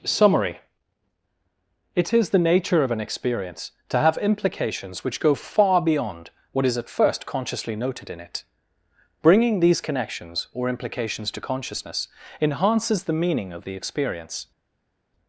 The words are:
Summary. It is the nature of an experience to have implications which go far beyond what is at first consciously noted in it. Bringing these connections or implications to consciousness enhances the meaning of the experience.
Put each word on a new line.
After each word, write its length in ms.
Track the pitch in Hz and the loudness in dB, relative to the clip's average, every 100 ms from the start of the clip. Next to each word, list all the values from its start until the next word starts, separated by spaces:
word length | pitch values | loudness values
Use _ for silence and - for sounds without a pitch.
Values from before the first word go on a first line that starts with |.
Summary. 580 | - - 208 156 95 - _ _ _ _ _ _ _ _ _ _ _ _ _ | -4 4 4 4 0 -6 _ _ _ _ _ _ _ _ _ _ _ _ _
It 160 | - 175 | -2 2
is 200 | 233 190 | 2 4
the 80 | 185 | 2
nature 440 | 165 180 - 170 | 4 2 4 2
of 80 | 131 | 2
an 120 | 110 | 0
experience 720 | 107 - 127 117 92 85 - _ _ | -4 -4 -2 -2 -4 -10 -16 _ _
to 80 | 123 | 2
have 180 | 151 160 | 2 2
implications 880 | 208 208 196 - 120 - 95 92 | 0 2 0 -2 -4 -4 -8 -6
which 160 | 135 - | -6 0
go 160 | 156 143 | 2 2
far 460 | - - 196 185 | 0 2 4 4
beyond 480 | 160 151 113 85 85 _ _ | 4 0 -2 -8 -16 _ _
what 120 | 135 131 | 0 0
is 120 | 120 | 0
at 100 | - | -6
first 380 | - 190 - - | 2 2 2 -6
consciously 500 | 135 123 - - 107 | -6 -4 -6 -6 -4
noted 340 | 127 127 104 | -4 -6 -12
in 100 | 85 | -12
it. 240 | 87 - _ _ _ _ _ _ _ _ | -10 -14 _ _ _ _ _ _ _ _
Bringing 380 | 156 202 240 202 | 6 6 4 4
these 220 | 170 170 | 4 4
connections 680 | - 139 110 - 85 87 - | 0 -4 -4 -8 -8 -10 -8
or 160 | 123 123 | -4 -4
implications 600 | 120 120 - 110 - 104 | -4 -6 -4 -6 -6 -8
to 100 | - | -8
consciousness 640 | - 131 - - - - - _ - - | -6 -6 -6 -10 -8 -8 -10 _ -20 -2
enhances 640 | 151 139 190 226 - 208 | 0 2 2 2 0 -2
the 100 | - | 0
meaning 380 | 156 175 143 95 | -2 0 -2 -4
of 140 | 85 - | -8 -8
the 100 | 95 | -8
experience. 680 | - - 135 87 82 - - _ _ _ _ _ _ _ | -6 -4 -4 -4 -8 -12 -14 _ _ _ _ _ _ _